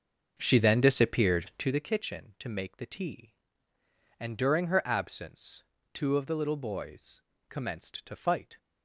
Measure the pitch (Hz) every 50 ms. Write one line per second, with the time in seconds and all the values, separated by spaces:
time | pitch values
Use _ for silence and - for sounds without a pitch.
0 | _ _ _ _ _ _ _ _ - - 131 120 104 107 110 123 123 135 - -
1 | 117 - - - 107 92 90 85 82 - _ - - 135 127 147 - - 220 208
2 | - - - 80 90 104 - _ - 123 107 98 95 92 _ - 139 - - -
3 | 190 156 - 131 - - _ _ _ _ _ _ _ _ _ _ _ _ _ _
4 | _ _ _ _ 120 117 113 104 131 135 151 170 180 165 180 190 - 123 117 101
5 | 95 - - - - - - - - - - - _ _ _ _ _ _ _ -
6 | 147 139 139 143 135 139 160 156 151 147 151 147 131 110 98 90 73 78 78 -
7 | - - - - _ _ _ _ _ _ - 147 127 104 85 82 - - - -
8 | _ - 104 - - 170 175 139 - _ - _ _ _ _ _